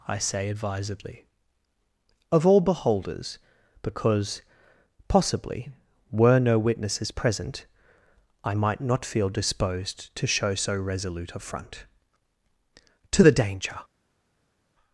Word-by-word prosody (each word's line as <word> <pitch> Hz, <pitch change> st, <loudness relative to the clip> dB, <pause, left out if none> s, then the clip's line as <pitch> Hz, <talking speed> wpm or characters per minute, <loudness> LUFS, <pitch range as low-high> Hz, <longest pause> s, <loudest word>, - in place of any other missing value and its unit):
I 100 Hz, -, -4 dB
say 100 Hz, -1 st, -2 dB
advisedly 100 Hz, -1 st, -8 dB, 1.1 s
"of 165 Hz, -1 st, +5 dB
all 195 Hz, +2 st, +8 dB
beholders," 140 Hz, -, -2 dB, 0.5 s
because, 105 Hz, -3 st, -2 dB, 0.7 s
possibly, 125 Hz, -, 0 dB, 0.4 s
were 120 Hz, +4 st, +6 dB
no 120 Hz, -3 st, +3 dB
witnesses 110 Hz, -1 st, -2 dB
present, 120 Hz, -6 st, -4 dB, 0.8 s
I 100 Hz, -, -2 dB
might 105 Hz, +4 st, -1 dB
not 130 Hz, -1 st, -1 dB
feel 105 Hz, -4 st, -1 dB
disposed 95 Hz, -2 st, -4 dB
to -, -, -3 dB
show 100 Hz, -2 st, +1 dB
so 100 Hz, +1 st, -1 dB
resolute 95 Hz, -3 st, -6 dB
a -, -, -9 dB
front -, -, -12 dB, 1.3 s
to -, -, +8 dB
the -, -, +11 dB
danger! 95 Hz, -1 st, -2 dB
105 Hz, 105 wpm, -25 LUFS, 95-115 Hz, 1.3 s, the